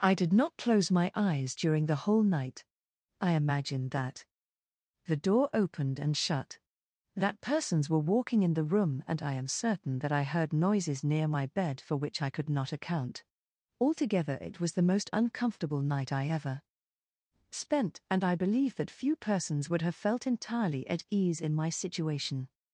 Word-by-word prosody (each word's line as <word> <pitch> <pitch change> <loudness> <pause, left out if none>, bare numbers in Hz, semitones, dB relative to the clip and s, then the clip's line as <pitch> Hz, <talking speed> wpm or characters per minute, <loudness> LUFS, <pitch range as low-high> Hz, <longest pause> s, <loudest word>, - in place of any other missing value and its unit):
I 190 0 +7
did 180 -1 +1
not 285 +10 +4
close 215 -7 +3
my 180 0 +3
eyes 145 - 0
during 155 -2 +1
the 155 +5 -1
whole 215 +1 +5
night. 145 -10 0 0.6
I 175 -3 +2
imagined 140 -3 0
that 130 -2 -4 0.8
the 160 -2 0
door 225 - +3
opened 145 -9 0
and 150 +1 0
shut, 145 -3 -1 0.6
that 200 +2 0
persons 190 - 0
were 160 0 +2
walking 230 +1 +3
in 170 -3 +3
the 160 0 +1
room, 155 -5 +1
and 160 -1 -2
I 140 -2 -2
am 130 0 -5
certain 165 - -1
that 145 +1 -2
I 145 -1 +3
heard 160 +2 -1
noises 165 -4 +1
near 155 +1 +2
my 140 -3 0
bed 155 -4 -2
for 150 - -2
which 145 +2 -4
I 140 - 0
could 150 +2 -5
not 140 -1 -1
account. 150 -4 -5 0.6
Altogether, 215 - +1
it 175 - -11
was 170 -2 0
the 180 0 +3
most 200 +1 +1
uncomfortable 215 - -1
night 140 -2 -1
I 135 +2 -1
ever 145 -3 -3 0.9
spent, 275 - -1
and 190 0 +2
I 180 -1 +3
believe 215 +7 +1
that - - -4
few 290 +4 -1
persons 165 -7 -1
would 170 -1 +1
have 170 0 -1
felt 225 +5 -1
entirely 220 - -1
at 170 -1 -2
ease 180 -6 +1
in 155 -1 -1
my 155 +1 0
situation. 155 -7 -3
165 Hz, 175 wpm, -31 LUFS, 145-200 Hz, 0.9 s, I